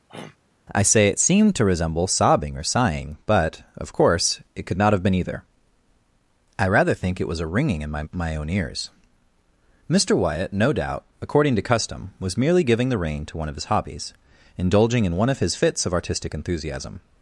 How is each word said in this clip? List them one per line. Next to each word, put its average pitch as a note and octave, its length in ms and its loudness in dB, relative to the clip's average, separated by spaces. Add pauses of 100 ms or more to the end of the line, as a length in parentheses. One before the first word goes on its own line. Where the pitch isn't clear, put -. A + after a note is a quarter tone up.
(720)
I G#2 100 0
say G#2 260 4
it - 100 0
seemed G3+ 380 4
to A#2 80 2
resemble E2+ 420 2
sobbing G2+ 500 0
or C#2 80 -8
sighing, D#2 600 -2
but, F2 380 0 (160)
of - 140 -10
course, - 500 2 (120)
it - 120 -10
could F2 100 -2
not G#2 160 4
have G2 100 2
been F#2+ 120 2
either. - 300 -4 (1120)
I F#2+ 100 2
rather C3+ 260 4
think F#2 260 -4
it - 80 -2
was E2 120 -6
a E2+ 60 -4
ringing F#2 360 -2
in D2 80 -6
my D2+ 220 -6
my E2 240 -4
own D2+ 140 -6
ears. F2+ 400 -4 (1000)
Mister G3 260 2
Wyatt, F2 380 0
no G#2+ 220 2
doubt, C#2+ 300 -4 (180)
according D3 340 2
to G2 60 0
custom, - 480 -2 (100)
was F#2 160 -4
merely E3+ 280 2
giving B2+ 260 2
the A#2+ 80 0
rein D2+ 280 -2
to - 120 -12
one D#2 100 -4
of C#2+ 60 -8
his - 120 -10
hobbies, - 460 -4 (460)
indulging G#2 480 4
in E2+ 100 0
one A2+ 140 2
of C3+ 80 -4
his F2 180 -2
fits - 300 0
of F2+ 80 -2
artistic E2+ 400 -4
enthusiasm. C#2+ 680 -8 (220)